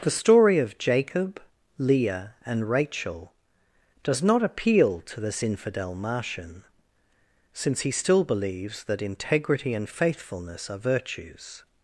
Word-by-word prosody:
The 155 - +2
story 220 +1 +7
of 120 -9 -1
Jacob, 140 +10 0 0.4
Leah, 120 -8 +1
and 115 -2 -3
Rachel 130 - -3 0.7
does - - -1
not 220 +5 +5
appeal 210 - +3
to 110 - -13
this 105 +1 -4
infidel 100 -4 -5
Martian, 95 -4 -7 0.9
since 140 -4 -2
he 140 - -1
still 185 +7 +3
believes 100 - -5
that 105 -1 -4
integrity 140 +6 -1
and 105 -1 -5
faithfulness 95 - -4
are 100 - -8
virtues. 130 +4 -5
120 Hz, 120 wpm, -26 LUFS, 100-150 Hz, 0.9 s, story